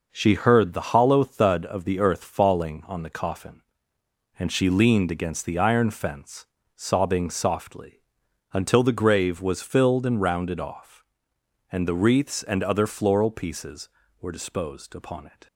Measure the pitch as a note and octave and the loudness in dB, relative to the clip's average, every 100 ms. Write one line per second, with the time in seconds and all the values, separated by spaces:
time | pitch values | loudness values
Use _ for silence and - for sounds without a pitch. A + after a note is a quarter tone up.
0 | _ - A2+ F#2+ A#2+ A#2+ F#2 E2+ - A#2 | _ 0 2 4 6 6 4 -4 2 2
1 | B2+ C#3 C3 - G#2 F2 E2 G#2 F2 F#2+ | 4 2 0 2 2 2 -4 -8 -4 0
2 | G2+ E2 - - G2 F2+ E2 D#2 - F2+ | 2 0 -6 2 2 2 -2 -8 -10 -10
3 | D#2+ - E2+ D#2 - - _ _ _ _ | -10 -6 -8 -8 -14 -20 _ _ _ _
4 | _ _ _ _ F2+ - F#2+ F#2 A#2 A2 | _ _ _ _ -4 0 2 4 4 4
5 | F2 E2 E2+ D#2 - E2+ G#2 A#2 A2+ - | 0 -4 -6 -6 -6 0 2 2 0 -2
6 | F2 C#2+ - - - _ _ _ - F#2+ | -8 -8 -16 -20 -20 _ _ _ -2 0
7 | F#2 F#2 E2+ - F#2+ E2 - - C#2+ _ | 2 0 -2 -2 -2 -2 -8 -18 -20 _
8 | _ _ _ _ _ G2 F#2 B2 B2+ A2 | _ _ _ _ _ -6 2 2 2 2
9 | A2 G2+ F2+ E2+ F#2 F2 - C3+ B2+ B2+ | 4 4 2 -2 -4 -4 -2 2 2 2
10 | B2+ A#2 F#2 F2 F2+ E2+ D2 - - - | -2 0 0 0 -4 -6 -8 -12 -20 -20
11 | _ _ _ _ _ _ _ F#2 F2 F2 | _ _ _ _ _ _ _ -4 -2 2
12 | G#2+ C3 C#3+ - - G2 F#2+ G2 G#2 - | 2 2 0 -8 -4 -4 0 0 -2 0
13 | G#2 G2+ A2 A2 F2 D#2+ D2 C#2+ - _ | 2 2 0 -4 -8 -8 -12 -16 -20 _
14 | _ _ F#2 E2+ - G2 D#2+ C#2 - F2+ | _ _ -12 -10 -8 -6 -6 -10 -16 -16
15 | - D#2 C#2+ _ - | -12 -12 -14 _ -20